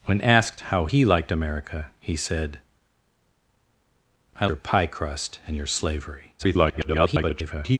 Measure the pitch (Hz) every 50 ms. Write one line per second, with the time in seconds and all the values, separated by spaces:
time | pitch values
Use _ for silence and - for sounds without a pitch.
0 | _ - 98 104 - 123 117 117 110 - - - - - 98 92 80 76 - 143
1 | 135 104 90 85 80 - 90 80 78 76 76 76 - - - 80 76 - _ _
2 | - - 85 78 - - 87 80 80 73 73 - _ _ _ _ _ _ _ _
3 | _ _ _ _ _ _ _ _ _ _ _ _ _ _ _ _ _ _ _ _
4 | _ _ _ _ _ _ _ - 104 95 80 76 - - - 101 87 85 - -
5 | 85 73 73 73 - - - - - - 78 73 71 - - - - 80 76 73
6 | - - 73 - - - _ _ - 98 85 90 80 76 - - - - 73 80
7 | 82 82 - 76 78 82 73 - 82 76 - 76 73 117 127